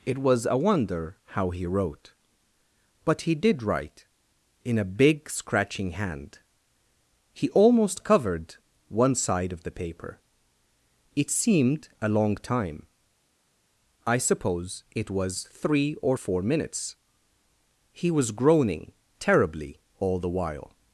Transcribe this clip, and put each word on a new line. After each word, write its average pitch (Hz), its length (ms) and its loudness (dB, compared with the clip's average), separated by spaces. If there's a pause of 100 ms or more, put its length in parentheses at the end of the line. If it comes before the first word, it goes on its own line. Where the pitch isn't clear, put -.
It 131 140 -4
was 127 300 2
a 123 100 2
wonder 110 680 0
how 92 260 -2
he 90 160 -6
wrote, 90 460 -4 (920)
but 156 160 0
he 165 140 0
did 156 260 0
write, 87 440 -4 (600)
in 117 140 0
a 95 140 -4
big 147 360 4
scratching 101 640 -4
hand; 82 480 -8 (960)
he - 160 -2
almost 220 520 4
covered 101 520 0 (340)
one 123 240 2
side 92 400 -2
of 85 80 -12
the - 80 -10
paper. - 500 -12 (960)
It 143 140 -2
seemed 151 600 2 (120)
a 107 80 -2
long 107 260 2
time; 98 520 -6 (1200)
I 120 120 0
suppose 92 760 -2
it 107 180 -6
was 95 420 -4
three 147 520 -2
or 135 120 2
four - 300 -2
minutes. - 540 -4 (960)
He 175 180 -2
was 135 220 0
groaning, 120 580 2 (300)
terribly, 80 580 0 (220)
all 92 180 0
the 87 180 -4
while. 80 400 -6 (180)